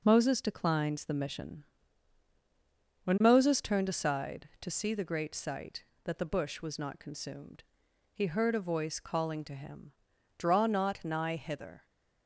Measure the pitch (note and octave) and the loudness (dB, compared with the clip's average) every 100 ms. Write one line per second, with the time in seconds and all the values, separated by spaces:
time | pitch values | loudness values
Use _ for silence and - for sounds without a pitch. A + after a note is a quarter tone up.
0 | G#3+ A3+ A#3+ B3+ - - E3+ D#3 D3+ D3 | 8 6 6 0 -2 -2 0 2 0 -2
1 | - D3 C#3 - - D#3 - _ _ _ | -4 -4 -2 -6 -10 -14 -18 _ _ _
2 | _ _ _ _ _ _ _ _ _ _ | _ _ _ _ _ _ _ _ _ _
3 | - F#3 A3 B3+ C4+ C#4 - G3+ F#3+ F3+ | 0 6 8 8 8 2 2 0 0 0
4 | D3+ C#3 D3+ - - _ - - G#3+ G#3 | 0 0 -4 -8 -14 _ -8 -4 -4 -4
5 | E3+ D#3+ D#3 - - C#3 - - _ _ | -2 -4 -4 -8 -8 -8 -10 -14 _ _
6 | - E3 E3 F#3+ D3 - D#3+ C#3+ C#3+ - | -8 -4 0 0 -2 -6 -8 -6 -8 -8
7 | D3 D3+ - C#3 - - _ _ _ _ | -12 -10 -10 -10 -14 -20 _ _ _ _
8 | _ - G3 E3+ A3+ A3 F3 E3 D#3 - | _ -4 -2 2 0 0 0 -2 -2 -6
9 | - E3 D#3+ D#3 D3 C#3 D3 D3 D3 _ | -4 -2 -2 -4 -8 -12 -12 -14 -18 _
10 | _ _ _ - E3+ F#3+ A3+ G3+ G3 G3 | _ _ _ -4 2 4 4 2 0 -2
11 | D#3+ D#3+ E3 E3 - D3 E2+ - _ _ | -4 -2 -2 -4 -6 -8 -10 -16 _ _
12 | _ _ | _ _